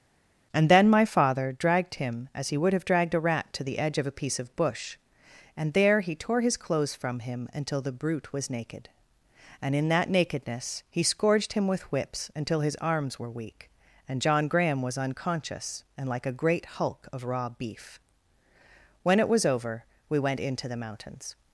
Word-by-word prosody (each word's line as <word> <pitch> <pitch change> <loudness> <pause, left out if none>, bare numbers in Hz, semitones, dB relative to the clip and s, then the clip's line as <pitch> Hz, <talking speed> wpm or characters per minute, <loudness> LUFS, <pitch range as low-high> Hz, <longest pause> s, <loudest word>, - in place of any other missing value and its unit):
And 155 +1 +5
then 190 +4 +10
my 215 0 +8
father 130 -8 +2
dragged 175 +5 +2
him 125 -2 -5
as 140 -1 -4
he 150 - -1
would 190 +5 +3
have 185 -2 -1
dragged 175 -2 +3
a 170 - +4
rat 160 -1 0
to 145 - -5
the 135 - -5
edge 155 0 -1
of 145 -2 0
a - - -4
piece 135 -3 -3
of 125 0 -10
bush, 160 -5 -2 0.6
and 155 -1 -3
there 205 +2 +6
he 175 -6 -5
tore 235 +9 -1
his 240 0 +3
clothes 150 -5 -2
from 125 -2 -5
him 120 0 -8
until 145 -1 -4
the 140 +1 -5
brute 150 +2 -5
was 140 -1 -4
naked; 115 -3 -9 0.7
and 140 +1 -1
in 155 +2 +1
that 170 +3 +3
nakedness 145 -10 -1
he 170 - -1
scourged 215 +5 +3
him 205 -3 0
with 190 -5 -3
whips 135 - -4
until 155 +1 -1
his 150 -1 -1
arms 155 -6 -2
were 120 0 -8
weak, 115 -4 -13 0.4
and 130 -2 -5
John 150 -1 +3
Graham 155 -4 +2
was 125 +1 -4
unconscious 150 +5 -5
and 135 -2 -6
like 125 +3 -5
a 135 - -1
great 165 +7 0
hulk 170 -7 -5
of 130 -2 -9
raw 125 -1 -3
beef. 120 -4 -12 1.0
When 185 +4 +6
it - - +4
was 225 -1 +4
over, 115 -3 -1 0.3
we 150 - +2
went 135 -1 0
into 130 0 -4
the 120 - -7
mountains." 110 -3 -11
145 Hz, 195 wpm, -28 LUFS, 130-170 Hz, 1.0 s, then